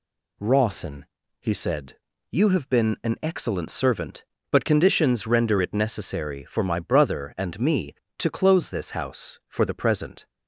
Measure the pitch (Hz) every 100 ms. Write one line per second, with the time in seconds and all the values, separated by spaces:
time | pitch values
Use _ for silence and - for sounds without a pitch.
0 | _ _ _ _ 104 135 113 - 82 71
1 | - _ _ _ 113 104 95 76 69 -
2 | _ _ _ 131 208 180 131 123 110 107
3 | 113 113 160 - - 92 85 - 131 107
4 | 76 - _ _ _ 139 - 151 180 -
5 | 139 120 110 117 117 101 90 104 107 -
6 | 101 90 76 69 69 - 95 85 82 135
7 | 127 78 71 - 95 92 131 139 71 _
8 | _ - 156 - 190 190 - 85 - -
9 | 69 - - - _ - 107 - 117 104
10 | 71 - - _